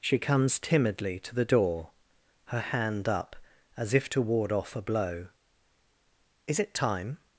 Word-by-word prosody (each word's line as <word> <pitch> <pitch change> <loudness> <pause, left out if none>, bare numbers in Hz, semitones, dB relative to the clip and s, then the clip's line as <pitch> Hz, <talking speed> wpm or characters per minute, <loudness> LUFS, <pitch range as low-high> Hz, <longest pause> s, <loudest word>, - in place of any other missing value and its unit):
She 135 - +2
comes 135 0 +3
timidly 105 - +1
to - - -11
the 120 0 +1
door, 85 -9 +2 0.5
her 120 - -3
hand 110 -3 -2
up - - -2 0.4
as 115 -1 -4
if 135 -1 +4
to 135 - +1
ward 110 -3 +1
off 100 -2 -2
a 110 - -5
blow. 95 -4 -3 1.2
'Is 150 - +1
it 210 0 -1
time?' 105 - -2
110 Hz, 155 wpm, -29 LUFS, 100-130 Hz, 1.2 s, if